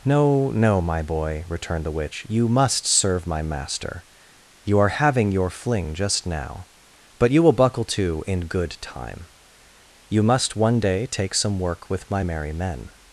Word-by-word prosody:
"No, 140 -1 +3
no, 110 -6 +3
my 80 -1 -3
boy," 80 0 -5
returned 85 -1 -6
the 80 - -4
witch, 75 -1 -7
"you 115 +2 +1
must 130 +2 +2
serve 90 -4 +4
my 80 -2 -4
master. 75 -3 -7 0.6
You 105 0 +2
are 100 0 +5
having 125 -3 +2
your 95 -1 0
fling 90 -5 -4
just 100 +5 -1
now, 80 -7 -8 0.5
but 120 0 +4
you 160 +3 +6
will 160 -2 +8
buckle 130 -2 +3
to 85 -8 -2
in 90 -3 -4
good 85 -4 -4
time. - - -13 0.8
You 105 +1 +2
must 125 +4 +2
one 110 +3 +3
day 100 +1 0
take 95 -6 -4
some 100 -2 +1
work 90 -1 -5
with 95 -1 -6
my 100 -1 -2
merry 80 -4 -5
men. 85 -4 -7
95 Hz, 175 wpm, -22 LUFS, 80-115 Hz, 0.8 s, will